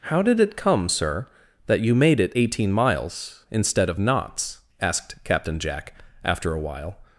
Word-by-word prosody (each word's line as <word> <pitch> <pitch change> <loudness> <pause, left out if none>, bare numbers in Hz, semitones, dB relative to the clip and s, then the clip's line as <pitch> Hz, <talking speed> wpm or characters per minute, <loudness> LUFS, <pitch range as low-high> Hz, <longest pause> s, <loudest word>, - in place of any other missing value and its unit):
"How 175 +5 +1
did 240 +1 +4
it 210 -1 +4
come, 95 - +1
sir, 75 -4 -1 0.4
that - - +2
you 115 +1 +3
made 150 +5 +6
it 90 - -1
eighteen 120 -4 +1
miles, 120 +6 -1
instead 100 -4 +2
of 90 - -4
knots?" 100 +1 -1 0.2
asked - - -2
Captain 80 0 -1
Jack, 80 - -6 0.3
after 85 - -1
a 80 - -4
while. 75 +4 -9
105 Hz, 165 wpm, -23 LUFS, 85-130 Hz, 0.4 s, made